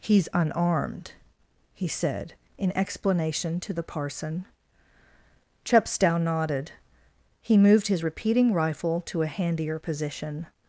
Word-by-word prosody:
"He's 205 -5 +4
unarmed," 170 -1 -1 0.6
he - - -4
said, - - -3 0.2
in 190 -1 -1
explanation 175 -3 -1
to 195 - -6
the 170 -1 -4
parson. 155 +3 -6 1.2
Chepstow 195 -7 +4
nodded. 160 -3 -1 0.7
He 225 - +2
moved 205 +1 +7
his 185 -5 0
repeating 225 +9 +2
rifle 165 0 0
to 165 -1 -3
a - - +1
handier 160 -2 -3
position. 155 0 -6
170 Hz, 110 wpm, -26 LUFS, 155-190 Hz, 1.2 s, moved